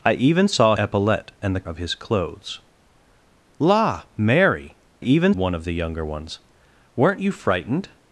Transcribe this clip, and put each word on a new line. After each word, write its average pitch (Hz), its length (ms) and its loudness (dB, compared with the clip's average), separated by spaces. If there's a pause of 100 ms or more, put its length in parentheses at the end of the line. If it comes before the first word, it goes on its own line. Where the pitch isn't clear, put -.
I 113 100 2
even 165 340 2
saw 110 280 2
epaulette 101 560 -2 (100)
and 95 140 -2
the 92 100 -6
of 85 160 -12
his 85 160 -8
clothes.' - 640 -6 (960)
"'La! 175 440 2 (120)
Mary,' 107 640 2 (220)
even 165 360 2
one 92 180 0
of 82 120 -6
the 87 80 -4
younger 82 320 -4
ones, 78 340 -10 (580)
'weren't 180 240 2
you 190 140 -2
frightened?' 104 560 -2 (220)